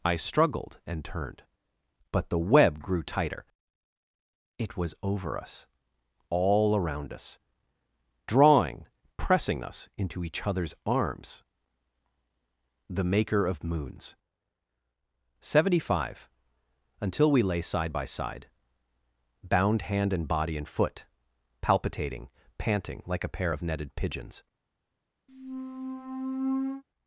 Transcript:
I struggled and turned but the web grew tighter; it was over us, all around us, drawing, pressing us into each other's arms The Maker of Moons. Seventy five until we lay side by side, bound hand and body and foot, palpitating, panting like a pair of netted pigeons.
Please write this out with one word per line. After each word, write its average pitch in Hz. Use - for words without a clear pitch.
I 87
struggled -
and 82
turned -
but 95
the 87
web 90
grew 87
tighter; -
it 110
was 87
over 95
us, -
all 104
around 76
us, -
drawing, 117
pressing 87
us -
into 92
each -
other's 90
arms 107
The 92
Maker 101
of 87
Moons. 76
Seventy 160
five 60
until 147
we 131
lay 87
side 82
by 71
side, 58
bound 98
hand 101
and 85
body 78
and 73
foot, -
palpitating, 71
panting 95
like 90
a -
pair 87
of 76
netted 78
pigeons. 60